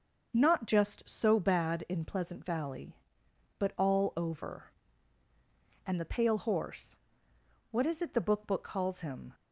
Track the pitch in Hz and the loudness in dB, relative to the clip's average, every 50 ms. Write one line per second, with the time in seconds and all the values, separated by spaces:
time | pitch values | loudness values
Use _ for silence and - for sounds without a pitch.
0 | _ _ _ _ _ _ - 226 269 311 339 - 226 - 220 208 208 - - - | _ _ _ _ _ _ 2 4 6 6 4 4 2 4 4 4 4 2 -2 -12
1 | - - - - - 214 220 214 170 196 185 175 165 160 170 165 170 - 175 165 | -14 -14 -6 0 2 4 4 4 4 2 2 2 2 0 -2 -4 -4 -4 -4 -4
2 | 160 - - 190 175 - 170 147 156 - 170 160 151 139 131 - 139 156 - - | -4 -4 -4 -4 -4 -4 -8 -10 -6 -4 -4 -4 -4 -6 -6 -8 -12 -14 -16 -20
3 | _ _ _ _ _ _ _ _ _ _ _ _ 202 196 - - 190 196 196 196 | _ _ _ _ _ _ _ _ _ _ _ _ -2 -2 0 2 2 4 4 4
4 | 196 - - 175 170 165 165 - - - - - - - _ _ _ _ _ _ | 2 0 0 -2 -2 -2 -4 -4 -6 -8 -8 -10 -14 -20 _ _ _ _ _ _
5 | _ _ _ _ _ _ _ _ _ _ _ _ _ _ _ _ _ - 180 170 | _ _ _ _ _ _ _ _ _ _ _ _ _ _ _ _ _ -4 -2 -2
6 | 165 - - - 233 233 220 214 - 233 202 160 - - - - - - - _ | -2 -4 -2 0 2 2 2 0 0 0 0 0 -2 -4 -8 -12 -14 -16 -18 _
7 | _ _ _ _ _ _ _ _ _ _ _ _ _ _ - 220 262 311 330 - | _ _ _ _ _ _ _ _ _ _ _ _ _ _ -2 0 0 0 0 -2
8 | 339 - - - 170 208 208 208 - - - - - - - 196 185 185 185 - | -6 -2 0 0 2 2 0 0 0 -2 -2 -2 -2 -4 -4 -2 -2 -2 -2 -4
9 | 170 147 131 127 127 123 - _ _ _ | -6 -6 -6 -8 -10 -14 -16 _ _ _